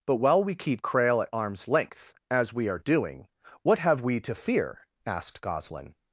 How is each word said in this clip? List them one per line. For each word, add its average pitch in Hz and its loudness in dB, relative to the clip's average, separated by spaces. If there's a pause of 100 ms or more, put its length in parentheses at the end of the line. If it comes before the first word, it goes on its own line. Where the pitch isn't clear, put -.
"But 135 4
while 139 4
we 196 -2
keep - -2
Krail 123 2
at - -4
arm's 104 -4
length, - -2 (160)
as 120 0
we 117 -2
are 90 -2
doing, 82 -2 (360)
what 185 4
have 160 2
we 120 0
to 117 -6
fear?" 101 -4 (180)
asked - -8
Goslin. 78 -10 (180)